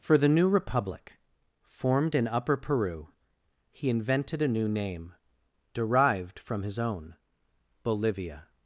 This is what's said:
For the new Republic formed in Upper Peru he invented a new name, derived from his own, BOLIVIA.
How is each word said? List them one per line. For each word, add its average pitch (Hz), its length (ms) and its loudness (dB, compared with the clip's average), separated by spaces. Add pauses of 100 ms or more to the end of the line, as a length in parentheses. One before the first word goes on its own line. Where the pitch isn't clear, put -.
For 156 160 4
the 139 100 4
new 160 220 4
Republic 120 680 -2 (420)
formed 143 540 0
in 117 120 2
Upper 123 300 0
Peru 95 520 -2 (600)
he - 180 -6
invented 131 540 0
a 151 60 2
new 110 200 0
name, 95 460 -4 (640)
derived 113 640 0
from 104 240 -6
his 101 160 -6
own, 90 380 -6 (680)
BOLIVIA. 98 640 -2 (180)